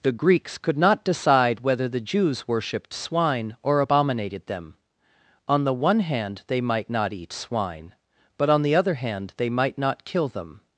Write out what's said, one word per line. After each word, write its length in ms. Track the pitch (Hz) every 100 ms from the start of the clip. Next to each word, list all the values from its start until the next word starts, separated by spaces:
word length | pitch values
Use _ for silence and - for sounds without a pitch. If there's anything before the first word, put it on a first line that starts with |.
The 80 | 135
Greeks 460 | 113 165 180 - -
could 220 | - 143
not 240 | 180 214
decide 560 | - 175 - 135 120 110
whether 280 | 127 123 127
the 140 | 123
Jews 460 | 107 202 175 123 -
worshipped 440 | 113 - 110 _
swine 640 | - - 165 165 127 110 113
or 200 | 135 143
abominated 680 | 139 143 143 120 101 95 -
them. 300 | 92 82 - _ _ _ _ _ _ -
On 160 | 143
the 80 | 139
one 260 | 127 151 220
hand 440 | 170 131 104 101 -
they 140 | 127
might 280 | 123 113 107
not 220 | 117 104
eat 220 | 98 85
swine; 600 | - - 117 95 80 82 _ _ _ _ -
but 120 | 143
on 120 | 151
the 140 | 147
other 180 | 156 190
hand 400 | 139 123 98 98
they 140 | - 120
might 280 | 120 135 -
not 280 | 135 -
kill 240 | - 180 143
them. 320 | 104 85 90 _